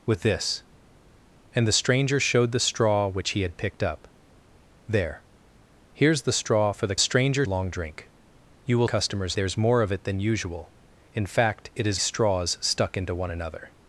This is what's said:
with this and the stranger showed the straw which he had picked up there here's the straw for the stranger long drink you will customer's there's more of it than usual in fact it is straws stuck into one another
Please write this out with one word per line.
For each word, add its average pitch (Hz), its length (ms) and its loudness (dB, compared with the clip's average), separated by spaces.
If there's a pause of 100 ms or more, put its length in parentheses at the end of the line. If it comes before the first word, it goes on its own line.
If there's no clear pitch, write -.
with 113 140 0
this - 420 -2 (880)
and 117 140 2
the 107 40 2
stranger 135 480 2
showed 120 320 2
the 123 80 -2
straw 104 480 2
which 95 240 -4
he 101 100 -2
had 90 160 -4
picked - 260 -4
up 82 240 -6 (800)
there 101 380 -2 (680)
here's 151 300 4
the 123 100 0
straw 107 380 2
for 104 160 -4
the 98 100 -2
stranger 135 500 2
long 95 220 -2
drink 82 420 -10 (540)
you 120 140 2
will 120 100 4
customer's 101 540 -2
there's 95 260 -2
more 117 240 4
of 98 100 0
it 95 120 -4
than 98 160 -4
usual 98 540 -4 (400)
in 104 120 -2
fact - 480 0
it 107 140 -2
is 101 120 0
straws 95 640 0
stuck - 380 -2
into 92 180 -4
one 90 160 -4
another 85 420 -10 (160)